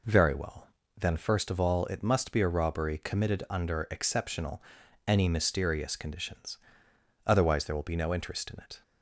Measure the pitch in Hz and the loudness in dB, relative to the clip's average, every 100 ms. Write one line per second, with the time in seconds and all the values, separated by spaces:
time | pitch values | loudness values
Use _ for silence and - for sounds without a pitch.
0 | 110 104 80 69 - - - _ _ - | 6 6 6 2 -8 -12 -20 _ _ -2
1 | 90 82 - 107 - 92 90 90 - 95 | 0 0 0 0 0 0 2 2 -2 -4
2 | 107 127 - 117 92 85 80 80 78 78 | 0 0 0 0 2 2 0 0 -4 -4
3 | - 101 107 98 - 95 85 80 - - | -4 -2 0 -2 -4 -4 -2 -2 -4 -4
4 | - 120 - - 73 73 - - - _ | -2 -2 -4 -6 -6 -8 -16 -20 -20 _
5 | - 101 92 82 - - 90 78 69 - | 2 4 4 2 0 0 0 -2 -4 -8
6 | 78 76 - - - - - - _ _ | -8 -8 -10 -12 -16 -16 -20 -20 _ _
7 | _ _ - 104 82 73 - 76 73 82 | _ _ 2 4 6 2 0 -4 -4 -2
8 | 80 87 - - - - - - _ _ | -2 -2 -4 -10 -10 -14 -16 -20 _ _